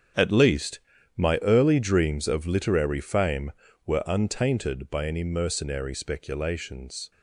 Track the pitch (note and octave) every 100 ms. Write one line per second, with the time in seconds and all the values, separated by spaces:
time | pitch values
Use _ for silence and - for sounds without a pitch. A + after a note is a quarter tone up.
0 | _ - F2 G#2+ C#3 D2 - - _ _
1 | _ - E2 E2 G#2 A2+ D3 D3 G2+ F#2+
2 | D#2 D2 - D#2 D#2+ F#2+ - F2 D2 C#2+
3 | - G#2 F#2 C#2 C#2 - _ _ - D2+
4 | - F#2+ G#2 - B2+ A#2+ D2 C2 C#2 D2
5 | D2+ E2 E2+ E2+ E2+ - D2 C#2 C2+ C2+
6 | - C#2+ - C#2 D#2 E2+ - B1+ C2 -
7 | - _